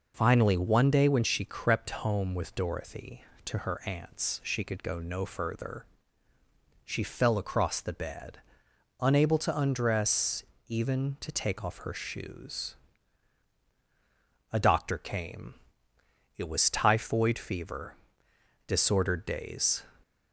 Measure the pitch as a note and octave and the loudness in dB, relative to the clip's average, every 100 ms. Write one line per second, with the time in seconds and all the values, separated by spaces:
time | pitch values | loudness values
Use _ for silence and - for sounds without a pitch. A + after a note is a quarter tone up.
0 | _ - A2+ B2 G#2+ F2+ F#2 A2 C#3 C#3 | _ 2 6 8 6 4 4 4 6 6
1 | C#3+ C3+ A2+ - G2 - - A2+ - - | 4 4 0 -2 -6 -2 0 0 0 -4
2 | A2 G#2 F#2+ F2+ E2+ - F2+ E2 - - | -2 0 -2 -4 -4 -4 -2 -4 -8 -14
3 | - - - - - G#2 - F2+ - F2+ | -14 -16 -20 -16 -8 -4 -4 -6 -6 -8
4 | F2+ - - - - - G2+ G2 F2+ E2+ | -10 -8 -8 -6 -6 -6 -4 -6 -6 -6
5 | E2+ F2+ G2+ - E2+ - - A#2+ - _ | -4 -4 -4 -4 -4 -4 -8 -10 -14 _
6 | _ _ _ _ _ _ _ _ - - | _ _ _ _ _ _ _ _ -8 -6
7 | G#2 - B2 G#2 - A#2 E2+ - - E2 | -6 2 2 2 0 0 0 -2 -6 -6
8 | E2 - - - _ _ _ _ _ _ | -8 -8 -14 -16 _ _ _ _ _ _
9 | C3 C#3+ D3+ D#3 - D3+ C#3 B2 A#2 A2 | 4 6 6 2 0 0 0 2 2 2
10 | G#2 - - - - _ _ A2+ A2+ C3 | 2 0 -2 -6 -12 _ _ -2 0 0
11 | C3+ C#3 - - G#2+ F#2+ F2+ - - - | -2 -4 -6 -4 -4 -2 -6 -6 -8 -8
12 | - - - - - - - - _ _ | -8 -8 -10 -12 -12 -10 -10 -12 _ _
13 | _ _ _ _ _ _ _ _ _ _ | _ _ _ _ _ _ _ _ _ _
14 | _ _ _ _ _ A2+ G2+ E2 - D#2+ | _ _ _ _ _ 2 4 4 0 -6
15 | - G2 E2+ - G2+ - _ _ _ _ | -4 -6 -6 -10 -14 -16 _ _ _ _
16 | _ _ _ - E2+ D#2+ - - A2 A2 | _ _ _ -10 -6 0 0 4 4 4
17 | - A2+ A2+ A#2 - F2+ D#2+ C#2 - - | 2 2 2 0 -4 -6 -6 -10 -10 -16
18 | _ _ _ _ _ _ - F#2 - G2 | _ _ _ _ _ _ -2 0 4 2
19 | F#2 F2 - E2 - E2+ - - - _ | 2 0 -2 -6 -6 -4 -2 -2 -8 _
20 | _ _ _ | _ _ _